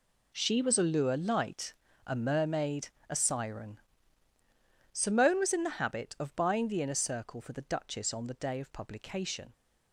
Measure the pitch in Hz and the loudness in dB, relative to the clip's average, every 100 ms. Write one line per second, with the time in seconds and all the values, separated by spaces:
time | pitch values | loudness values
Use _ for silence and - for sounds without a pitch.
0 | _ _ _ - - 226 254 233 170 160 | _ _ _ -4 2 2 4 4 4 4
1 | 131 135 185 220 110 - - - _ _ | 4 2 2 0 0 -6 -12 -12 _ _
2 | - 127 117 151 156 156 147 143 - _ | -4 -2 2 2 2 0 0 -2 -6 _
3 | - 151 - 123 110 107 110 107 _ _ | -8 0 0 0 -4 -8 -12 -14 _ _
4 | _ _ _ _ _ _ _ _ _ - | _ _ _ _ _ _ _ _ _ -4
5 | - 214 269 381 381 359 339 - 120 113 | 2 6 6 6 2 2 0 -2 -2 -2
6 | - - 147 - 170 214 226 196 139 143 | -8 -8 -6 0 2 2 0 0 0 -2
7 | - 120 - 120 - 135 143 165 - - | -2 -4 -6 -12 -10 -12 -6 -6 -6 -6
8 | 101 113 120 127 139 131 135 - - 107 | -4 -4 -6 -4 -4 -4 -6 -10 -10 -12
9 | - 190 185 - - - _ _ _ | -6 -6 -4 -6 -10 -20 _ _ _